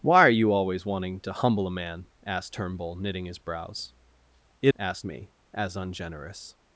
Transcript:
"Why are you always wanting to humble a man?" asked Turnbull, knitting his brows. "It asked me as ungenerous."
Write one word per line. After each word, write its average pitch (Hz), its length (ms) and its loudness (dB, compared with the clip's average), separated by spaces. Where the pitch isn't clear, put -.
"Why 175 220 8
are 120 120 8
you 110 140 6
always 95 320 2
wanting 92 360 -4
to 92 140 -8
humble 104 340 2
a 90 40 -4
man?" 87 360 -8
asked 95 280 -6
Turnbull, 90 420 -6
knitting 92 300 -6
his 90 120 -12
brows. 82 560 -10
"It 135 180 4
asked 98 280 -4
me 85 300 -10
as 98 240 -4
ungenerous." 87 800 -10